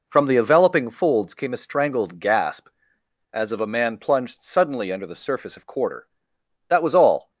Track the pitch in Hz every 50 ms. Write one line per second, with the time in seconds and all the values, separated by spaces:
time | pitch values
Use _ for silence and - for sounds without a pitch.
0 | _ _ - 147 143 135 131 123 113 110 151 170 185 175 180 160 123 113 - -
1 | 180 165 131 110 98 - - - 143 131 123 117 - - - 143 143 147 131 120
2 | 104 87 90 87 98 98 110 107 85 73 - - _ _ _ _ _ _ _ _
3 | _ _ _ _ _ _ - 113 110 104 113 104 92 101 110 117 120 117 113 104
4 | - - 143 131 127 120 - _ - - - 185 180 151 139 120 104 92 92 98
5 | 98 82 85 - - - 135 - - 98 - 95 - - - 139 123 92 69 60
6 | _ _ _ _ _ _ _ _ _ _ _ _ _ _ 170 170 165 156 143 185
7 | 156 113 80 69 _ _ _ _